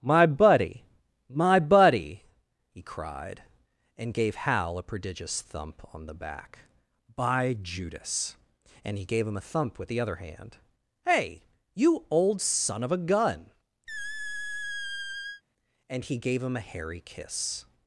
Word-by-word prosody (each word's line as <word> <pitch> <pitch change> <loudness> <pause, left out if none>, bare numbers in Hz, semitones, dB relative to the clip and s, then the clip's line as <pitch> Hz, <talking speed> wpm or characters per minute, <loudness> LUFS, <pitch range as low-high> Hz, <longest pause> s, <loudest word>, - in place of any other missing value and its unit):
"My 160 +7 +8
buddy! 155 - +5 0.4
My 180 +8 +5
buddy!" 165 - +6 0.5
he - - -19
cried, - - -11 0.5
and 115 0 -8
gave 110 -2 0
Hal 85 -2 -1
a - - -9
prodigious 95 -1 -6
thump 80 -1 -13
on 80 0 -15
the 75 - -13
back. 85 - -12 0.6
"By 125 +1 +1
Judas!" 90 -1 -5 0.5
And 100 0 -6
he 100 - -9
gave 115 +3 -1
him 105 -2 -5
a 100 - -11
thump 160 -2 -3
with - - -10
the 120 0 -3
other 120 - -2
hand. - - -16 0.5
"Hey! 355 -1 +1 0.3
you 325 +1 +3
old 185 +5 +3
son 115 +3 +1
of 125 - -2
a - - +2
gun!" 195 +6 0 2.4
And 125 -1 -6
he 140 - -4
gave 125 +1 -2
him 130 -1 -4
a 120 - -5
hairy 85 -3 -11
kiss! - - -6
120 Hz, 140 wpm, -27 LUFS, -, 2.4 s, My